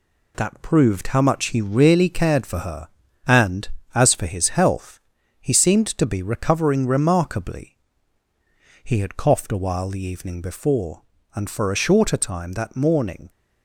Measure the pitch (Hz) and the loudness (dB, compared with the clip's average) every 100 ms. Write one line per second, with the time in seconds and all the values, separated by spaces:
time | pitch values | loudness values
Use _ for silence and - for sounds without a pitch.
0 | _ _ _ - 110 - - 160 123 98 | _ _ _ -8 -8 -8 0 4 4 2
1 | - 135 135 117 - 117 101 107 151 170 | -2 2 2 0 -2 -4 -2 4 6 6
2 | 180 - 170 143 - 87 87 76 - _ | 2 0 0 0 -2 -8 -8 -12 -14 _
3 | _ _ - 127 101 92 - - - 120 | _ _ 4 4 4 -2 -6 -8 -4 2
4 | 127 - 92 90 - - 175 69 - - | 4 2 -4 -4 -4 2 0 0 -8 -20
5 | _ _ _ _ - 127 - 208 214 - | _ _ _ _ -2 2 4 2 0 -2
6 | 110 98 92 117 - 160 156 139 127 135 | -2 -2 -4 -4 0 2 2 0 0 2
7 | 156 185 151 104 85 - - _ _ _ | 2 2 0 -6 -8 -12 -16 _ _ _
8 | _ _ _ _ _ _ _ _ - 113 | _ _ _ _ _ _ _ _ -4 -2
9 | 98 - 151 139 - 104 92 90 95 98 | -2 -2 2 2 0 -4 -2 -4 -4 -6
10 | 92 90 92 87 87 - 151 135 87 - | -8 -8 -10 -8 -10 -4 -2 0 -2 -10
11 | _ _ _ - 104 - 101 98 - 208 | _ _ _ -8 -8 -4 -2 -2 2 4
12 | 214 139 - 87 87 95 113 131 147 160 | 4 0 -2 -4 -8 -8 -8 -2 0 2
13 | 107 85 - _ _ _ | -2 -8 -18 _ _ _